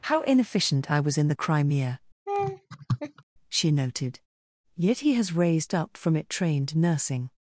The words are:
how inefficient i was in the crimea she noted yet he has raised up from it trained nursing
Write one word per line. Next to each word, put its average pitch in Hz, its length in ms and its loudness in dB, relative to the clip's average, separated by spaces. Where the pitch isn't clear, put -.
how 311 180 0
inefficient 214 640 2
i 147 100 4
was 143 180 0
in 151 100 2
the 147 80 0
crimea 143 640 0
she - 220 0
noted 131 480 -2
yet 190 240 0
he 294 140 2
has 220 180 0
raised 165 420 0
up 165 240 -4
from 165 180 0
it 156 140 -4
trained 147 460 -2
nursing 147 540 0